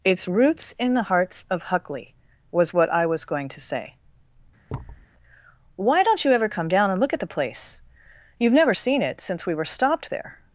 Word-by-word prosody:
'Its 185 Hz, -1 st, +1 dB
roots 255 Hz, -, +4 dB
in 250 Hz, +1 st, 0 dB
the 230 Hz, -5 st, -1 dB
hearts 180 Hz, 0 st, +2 dB
of 185 Hz, -2 st, -2 dB
Huckley 180 Hz, -6 st, -6 dB, 0.4 s
was 175 Hz, 0 st, 0 dB
what 170 Hz, -2 st, +3 dB
I 170 Hz, 0 st, +1 dB
was 165 Hz, -1 st, -2 dB
going 145 Hz, -3 st, -5 dB
to -, -, -9 dB
say. -, -, -2 dB, 1.8 s
Why 265 Hz, -, +2 dB
don't 440 Hz, -8 st, +2 dB
you 275 Hz, -, +3 dB
ever 225 Hz, -3 st, +3 dB
come 170 Hz, -5 st, -5 dB
down 200 Hz, +3 st, +3 dB
and 185 Hz, -, -3 dB
look 275 Hz, -, 0 dB
at -, -, -2 dB
the -, -, -9 dB
place? -, -, -3 dB, 0.6 s
You've 235 Hz, 0 st, +2 dB
never 280 Hz, -7 st, +5 dB
seen 260 Hz, +8 st, +1 dB
it -, -, -4 dB
since 185 Hz, -1 st, -4 dB
we 170 Hz, -, -2 dB
were 160 Hz, 0 st, -4 dB
stopped 270 Hz, -, 0 dB
there.' -, -, -10 dB
190 Hz, 195 wpm, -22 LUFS, 170-255 Hz, 1.8 s, never